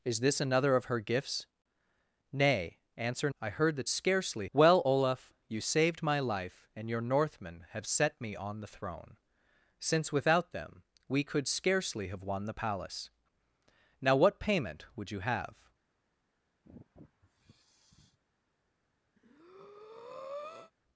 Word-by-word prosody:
Is 120 -3 -1
this 140 +4 +3
another 130 -1 +3
of 125 - +1
her 120 -1 -2
gifts? 120 +6 -2 0.9
Nay, 135 -10 +2 0.2
answer; 125 +5 -2
I 110 - -5
heard 155 +6 +1
the 125 - -4
scarcely. 185 - 0
Well, 165 +5 +8
Olaf, 130 -1 +1
you 110 -2 -6
saved 165 +7 +2
my 150 -2 +2
life 95 -9 -5
and 110 0 -10
your 115 0 -3
Northmen 120 - -2
have 110 - -9
set 150 -2 +2
me 105 -4 -7
on 105 +2 -9
the 105 - -11
throne, - - -12 0.6
since 160 -2 0
without 165 +5 +3
them 90 -3 -11 0.2
we 140 +2 +1
could 145 -2 -3
scarcely 185 - 0
have 95 -1 -11
won 100 +1 -5
the 110 - -6
palace. 105 -5 -6 0.9
Now, 135 0 +6
what 200 +9 +5
payment 200 -8 -2
would 105 -4 -10
you 100 -2 -7
have?" - - -5
130 Hz, 125 wpm, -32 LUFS, 110-150 Hz, 0.9 s, Well